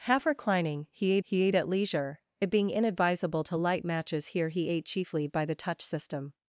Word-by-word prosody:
Half 255 +3 +4
reclining, 180 - +1
he 195 -4 0
ate 195 0 +3
he 185 -1 0
ate 195 0 +4
at 185 - +4
leisure. 170 -7 0 0.2
It 200 -2 0
being 205 -2 +3
inadvisable 180 -6 +2
to 165 +2 -3
light 175 +2 +1
matches 160 -3 -2
here 165 -3 -1
he 170 -1 -1
ate 165 -2 -1
chiefly 170 -5 -1
by 155 +1 -1
the 160 - -1
touch 170 +2 -5
system. 145 -3 -4
175 Hz, 200 wpm, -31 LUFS, 160-195 Hz, 0.2 s, Half